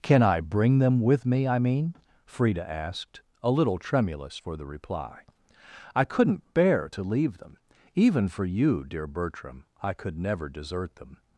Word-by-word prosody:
"Can 140 -5 +7
I 95 -7 +4
bring 105 +11 +3
them 130 -1 +5
with 125 +2 +3
me, 130 +2 +2
I 125 -1 +2
mean?" 135 +7 +1 0.3
Frida 105 -10 -1
asked, 80 +3 -8 0.2
a 120 - +2
little 130 - +2
tremulous 85 - -2
for 80 - -9
the 75 -2 -11
reply. 75 +1 -10 0.7
"I 130 - +4
couldn't 230 - +1
bear 180 +2 +4
to 100 - -8
leave 115 - -1
them. - - -21 0.4
Even 185 - +4
for 95 +2 -5
you, 100 - +1
dear 75 +3 -8
Bertram, 70 -4 -8 0.2
I - - -2
could 80 - -9
never 90 -4 -4
desert 80 +6 -8
them." - - -20
105 Hz, 170 wpm, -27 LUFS, 80-130 Hz, 0.7 s, Can